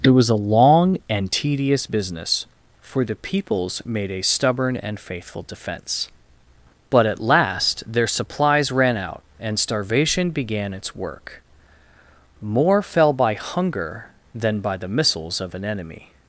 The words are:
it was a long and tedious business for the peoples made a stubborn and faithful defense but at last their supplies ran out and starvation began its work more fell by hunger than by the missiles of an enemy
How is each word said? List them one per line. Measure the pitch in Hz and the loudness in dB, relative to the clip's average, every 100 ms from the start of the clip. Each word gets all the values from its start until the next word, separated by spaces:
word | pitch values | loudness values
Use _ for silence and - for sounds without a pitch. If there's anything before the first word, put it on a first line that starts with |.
it | 131 | 8
was | 127 117 | 6 6
a | |
long | 110 101 107 131 160 180 190 - | 2 4 6 8 8 4 0 -2
and | 104 95 | -4 -2
tedious | - 147 139 139 135 | -2 -2 -2 0 0
business | - 110 90 82 87 - - _ _ _ | 0 -4 -4 -8 -4 -6 -6 _ _ _
for | - 135 | -6 -2
the | 113 | -2
peoples | 107 - 196 - 101 90 - | -4 -4 -4 -2 -2 -2 -6
made | - 110 98 | -6 -4 -4
a | 95 | -4
stubborn | - - 131 123 127 127 | -2 0 0 2 -2 -2
and | 107 104 | -6 -10
faithful | - 87 - - | -10 -12 -10 -14
defense | 90 - - 85 - - - - _ _ _ _ _ _ _ | -12 -12 -10 -10 -8 -8 -8 -12 _ _ _ _ _ _ _
but | 127 110 | 4 4
at | - | 0
last | 110 160 107 - - - - | 2 2 2 -2 -4 -4 -2
their | 113 113 | 0 0
supplies | - 113 - 147 147 139 | -2 -6 0 2 4 2
ran | 131 127 110 | 2 2 2
out | 90 - _ - | -4 -10 _ -10
and | 107 107 | -6 -4
starvation | - 107 101 120 156 - 180 | -2 -4 0 0 2 0 -2
began | 156 113 107 101 | -4 -4 -4 -4
its | 95 - - | -8 -12 -8
work | 90 67 - - _ - _ - _ _ _ _ _ _ | -10 -10 -18 -20 _ -20 _ -20 _ _ _ _ _ _
more | 107 113 165 202 | -2 2 4 2
fell | 196 170 151 | 2 4 4
by | 135 117 | 4 0
hunger | 107 - - 185 113 80 107 - _ _ | 0 -4 -2 -2 -4 -8 -10 -16 _ _
than | 117 110 107 | -2 0 0
by | 101 95 | -2 -4
the | 92 | -2
missiles | 117 - - 80 - | 0 0 -2 -6 -6
of | 92 | -6
an | 92 | -6
enemy | 104 104 82 80 - _ | -6 -6 -8 -14 -20 _